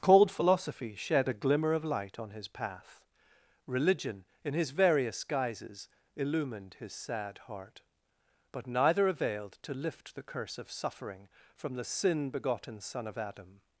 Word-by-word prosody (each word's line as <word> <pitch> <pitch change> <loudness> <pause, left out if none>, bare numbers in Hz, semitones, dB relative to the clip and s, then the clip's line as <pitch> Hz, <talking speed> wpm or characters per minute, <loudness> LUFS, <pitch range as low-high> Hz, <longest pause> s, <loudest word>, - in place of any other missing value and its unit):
Cold 195 +1 +10
philosophy 180 - +2
shed 130 +6 +2
a 130 - +2
glimmer 145 +8 +3
of 160 0 0
light 100 -11 -3
on 110 -3 -8
his 105 -2 -9
path, - - -9 0.6
religion 130 - +1 0.2
in 145 -1 -3
his 165 -5 +1
various 145 - +4
guises 120 -8 -4 0.3
illumined 135 - -3
his - - -10
sad 105 -3 -6
heart, 100 -4 -12 0.7
but 125 - -8
neither 145 +10 +5
availed 105 - -2
to 140 - -6
lift 150 +2 -6
the - - -9
curse - - -7
of - - -11
suffering 100 0 -7 0.3
from 140 -4 -6
the 125 - -4
sin 155 - +1
begotten 120 -5 -3
son 120 +3 -6
of 110 - -9
Adam. 100 -3 -8
130 Hz, 150 wpm, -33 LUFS, 105-155 Hz, 0.7 s, Cold